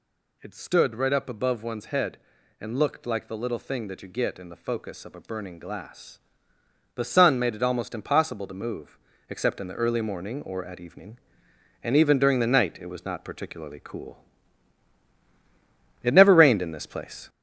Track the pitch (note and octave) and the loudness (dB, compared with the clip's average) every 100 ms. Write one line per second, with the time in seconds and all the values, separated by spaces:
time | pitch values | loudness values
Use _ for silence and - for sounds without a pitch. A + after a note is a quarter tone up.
0 | _ _ _ _ G#2 - - F3+ C#3 A2 | _ _ _ _ -18 -16 0 2 2 0
1 | C3 C#3 - A2 B2+ A#2+ A#2 A2 - C#3 | 0 0 -4 -4 -2 -2 -4 -8 -4 -4
2 | G2+ - _ _ _ _ A2 B2 D3 - | -4 -6 _ _ _ _ -6 -2 -2 -2
3 | A#2+ A2+ - A2 A#2+ A#2 - C3 G#2+ F#2 | -4 -4 -4 -6 -4 -6 -4 -6 -6 -10
4 | F#2+ G2 A2+ - F2+ E2+ - A#2+ - E2+ | -10 -4 -4 -4 -14 -10 -6 -6 -6 -14
5 | F2+ F2 - A2 G2 E2+ F2 G2+ D#2+ - | -16 -16 -10 -8 -8 -12 -8 -8 -10 -18
6 | - - _ _ _ _ _ _ _ - | -20 -20 _ _ _ _ _ _ _ -8
7 | A#2 F#3 F3 B2+ B2 G#2+ B2+ B2 A#2 A#2 | 0 6 6 6 -2 0 -2 -2 -4 -10
8 | - D3 D#3 G#2+ G2 F#2+ A#2 F#2 D2 _ | 0 2 2 -6 -8 -6 -6 -6 -10 _
9 | _ _ _ G2+ B2 - F#2 F#2 A#2 A#2 | _ _ _ -2 -2 -2 -10 -2 0 0
10 | A2 F#2 G2 C3+ - F#2 F2+ F2+ F2 - | -2 -6 -6 -8 -6 -8 -8 -12 -14 -14
11 | F2 B2 _ _ _ _ _ _ A#2 C#3+ | -16 -18 _ _ _ _ _ _ 0 4
12 | D3 C#3 C#3 C3 A#2 C3 F#2 - F2+ F2 | 4 6 4 4 2 2 2 -4 -10 -8
13 | G2 F2+ - E2+ F#2+ E2+ D#2 C#2+ - F2 | -6 -6 -8 -10 -10 -10 -12 -12 -10 -10
14 | C2 - _ _ _ _ _ _ _ _ | -10 -14 _ _ _ _ _ _ _ _
15 | _ _ _ _ _ _ _ _ _ _ | _ _ _ _ _ _ _ _ _ _
16 | B2 D3 G3 E3+ D3+ G#2 F2 D#2 - D#2 | 4 8 10 10 8 6 0 -6 -8 -8
17 | D#2 - - _ | -10 -14 -18 _